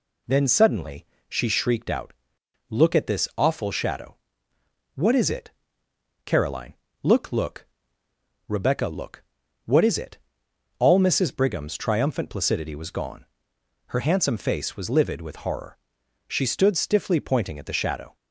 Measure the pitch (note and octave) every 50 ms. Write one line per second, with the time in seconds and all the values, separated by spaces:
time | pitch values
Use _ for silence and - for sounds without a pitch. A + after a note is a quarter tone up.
0 | _ _ _ _ _ - C3 C#3 C#3+ B2+ - - A3 G#3 B2+ F#2 D2+ C#2+ C#2+ D2+
1 | _ _ _ _ _ _ - - - A2+ - - - B2 B2 A2 - - E2 C2
2 | A1+ - - _ _ _ _ _ _ _ _ _ _ _ G#2+ A2+ D#3 E3 - D#3
3 | - - G#2 F2+ - - _ - B2 D#3+ D#3 - G#2+ G2+ F#2 - - G2+ C#2+ C2+
4 | B1+ - - _ _ _ _ _ _ _ _ _ _ _ _ _ _ _ _ C3+
5 | D3+ A3 B3+ C4+ F#3 - D#2+ B1+ - - _ _ _ _ _ _ _ _ _ _
6 | _ _ _ _ _ - - C#3 F#2 C#2+ C#2 B1+ A#1+ - - _ _ _ _ _
7 | - D3+ A3 B3+ - - - A2+ F2+ D2+ _ - _ _ _ _ _ _ _ _
8 | _ _ _ _ _ _ _ _ _ - G#2 G2 F#2 C3 C#3 - B2 F2 D#2+ F2
9 | C2 - - - _ _ _ _ _ _ _ _ _ - A#2+ D#3 G3 A3+ F3 -
10 | C2 - - _ _ _ _ _ _ _ _ _ _ _ _ _ B2 C3+ F3 G3
11 | F#3 F#3 - - D3 C3+ - - C3+ C3 - D#2 C#2+ D2+ - - - - G#2+ G#2+
12 | B2+ D3+ - - D#2+ - - G2+ - - A2+ E2 D#2 D2+ D2+ D2+ D#2+ - - F#2+
13 | D2+ C2 A1 A1+ - _ _ _ _ _ _ _ _ _ _ _ _ _ - B2
14 | G#2+ C#3+ F3+ F#3+ - D3 A#2+ G#2 - C3+ G2+ D2+ C2+ - - - F2+ F#2+ B2 D#3
15 | C3 F2+ D2+ D2+ D#2+ D#2 - - - F#2+ D2+ A#1 G1+ G1+ - _ _ _ _ _
16 | _ _ _ _ _ _ - - C3+ B2 - - F#3 G#3 F#3+ - - - G#3 G3+
17 | - - F#3 D3 - - C3 B2 G#2 - D2+ D2 C#2+ - F2+ - - F2 C#2+ B1
18 | A#1+ A1+ _ _ _ _